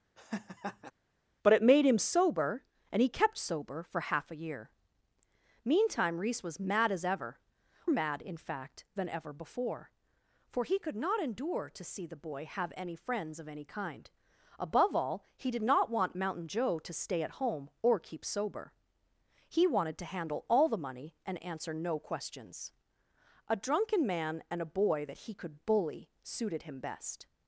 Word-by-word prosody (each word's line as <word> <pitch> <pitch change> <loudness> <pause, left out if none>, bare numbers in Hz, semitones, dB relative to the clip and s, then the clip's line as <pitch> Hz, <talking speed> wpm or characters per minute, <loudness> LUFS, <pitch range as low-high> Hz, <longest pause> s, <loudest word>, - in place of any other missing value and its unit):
But 210 - +10
it 220 - +7
made 275 +5 +10
him 250 -5 +7
sober, 320 - +3 0.3
and 205 - +3
he 255 - +7
kept 435 - +3
sober 160 -1 -4
for 175 0 -3
half 150 +1 -1
a - - -7
year. 160 0 -8 0.9
Meantime 270 - +4
Reese 230 +4 -1
was 170 -1 -7
mad 205 +3 +4
as 185 -2 -2
ever, 190 +2 -2 0.5
mad, 155 - +2
in 180 - -8
fact, 145 -4 -9
than 190 -2 -2
ever 165 -3 -6
before. 165 - -6 0.6
For 245 - 0
he 385 +7 +2
could 315 - -6
not 385 - +1
endure 280 - -3
to - - -11
see 185 -4 -7
the 165 0 -12
boy 150 0 -8
have 175 +1 -4
any 175 -2 -6
friends 170 -4 -4
of 160 -2 -11
any 150 -1 -9
kind. 205 +7 -7 0.5
Above 405 - +4
all, - - -1
he 260 - -2
did 240 -2 -3
not 255 +3 +5
want 190 -6 +1
Mountain 185 -3 -2
Joe 220 -2 +1
to 170 - -10
stay 170 +1 -1
at - - -6
home 155 - -2
or 235 -4 +6
keep 160 -1 -13
sober. 205 0 -3 0.8
He 345 +2 +5
wanted 165 - +1
to 175 - -7
handle 165 -5 -4
all 275 +7 +8
the 225 - 0
money 140 +1 -9
and 185 -3 -6
answer 165 -2 -6
no 160 -1 -2
questions. - - -7 0.8
A 225 - +3
drunken 320 - +2
man 160 -4 -1
and 175 0 -3
a 170 - -2
boy 160 -3 +2
that 140 - -11
he 220 - -9
could 155 -5 -12
bully 210 -8 +1
suited 210 -10 -4
him 140 -5 -10
best. - - -7
185 Hz, 175 wpm, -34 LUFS, 160-240 Hz, 0.9 s, But